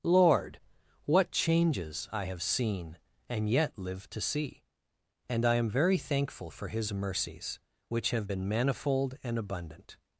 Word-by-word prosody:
Lord! 175 Hz, -1 st, +5 dB, 0.4 s
what 180 Hz, +5 st, +4 dB
changes 160 Hz, -, +1 dB
I 105 Hz, -3 st, -2 dB
have 90 Hz, -2 st, -6 dB
seen 95 Hz, -9 st, 0 dB, 0.3 s
and 110 Hz, -3 st, -1 dB
yet 140 Hz, +1 st, +2 dB
live 95 Hz, 0 st, -7 dB
to 110 Hz, -, -6 dB
see; 150 Hz, +2 st, -2 dB, 0.7 s
and 120 Hz, -1 st, 0 dB
I 120 Hz, 0 st, +5 dB
am 120 Hz, -1 st, +1 dB
very 175 Hz, -, +3 dB
thankful 140 Hz, -, -2 dB
for -, -, -8 dB
His 110 Hz, -1 st, -2 dB
mercies, 100 Hz, -1 st, -3 dB, 0.3 s
which 115 Hz, 0 st, 0 dB
have 110 Hz, -4 st, -1 dB
been 95 Hz, -1 st, -3 dB
manifold 135 Hz, +3 st, 0 dB
and 120 Hz, -2 st, -2 dB
abundant. 90 Hz, -8 st, -7 dB
115 Hz, 145 wpm, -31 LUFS, 95-140 Hz, 0.7 s, Lord